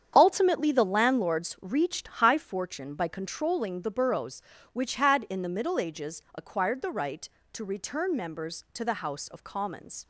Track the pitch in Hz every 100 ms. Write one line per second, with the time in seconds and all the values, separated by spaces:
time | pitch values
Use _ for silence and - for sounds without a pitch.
0 | _ - 359 - 370 339 302 262 196 208
1 | 240 262 175 160 175 - 180 269 359 -
2 | - - 233 302 - 190 180 - 135 147
3 | 170 190 190 - 302 359 208 180 196 208
4 | 254 180 123 - _ - - 240 254 -
5 | 277 277 208 190 180 180 277 359 170 156
6 | 151 175 _ - - 208 185 262 370 233
7 | 143 147 - _ _ - 196 202 - 285
8 | 381 285 170 156 160 - _ - 233 196
9 | 160 143 - - - 202 202 151 - -